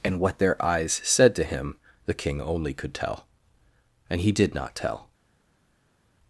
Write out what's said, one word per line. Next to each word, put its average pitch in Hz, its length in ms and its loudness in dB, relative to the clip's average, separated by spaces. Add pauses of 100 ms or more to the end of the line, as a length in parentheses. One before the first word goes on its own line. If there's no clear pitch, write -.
And 95 160 -2
what 87 200 0
their 95 240 2
eyes 82 400 0
said - 320 6
to 82 80 -2
him, 71 320 -6 (300)
the - 80 -2
king 71 280 -4
only 76 320 -4
could 69 200 -10
tell. - 320 -8 (840)
And 90 120 -2
he 104 100 4
did 98 240 2
not 69 200 -6
tell. - 320 -6 (1200)